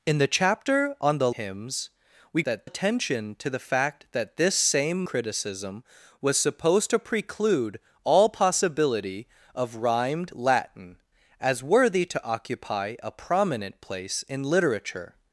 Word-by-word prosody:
In 155 -2 +1
the 140 -1 +4
chapter 275 - +2
on 150 0 +2
the 125 -2 +3
Hymns, 110 +2 -6 0.4
we 165 - +2
that - - -5
attention 190 - -2
to 145 - -5
the 130 -1 -5
fact 140 +2 -1
that - - -5
this 180 +4 +3
same 160 +6 +3
criticism 105 - -5 0.4
was 140 0 +2
supposed 165 +7 +3
to 230 - +4
preclude 210 - -1 0.3
all 200 +6 +7
possibility 155 - +1 0.3
of 125 -2 -4
rhymed 125 +9 -1
Latin, 95 -8 -1 0.4
as 130 0 0
worthy 190 - +4
to - - -5
occupy 115 -2 -5
a - - -8
prominent 170 - -2
place 95 0 -5
in 135 0 -6
literature. 170 +5 0
140 Hz, 135 wpm, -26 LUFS, 115-185 Hz, 0.4 s, all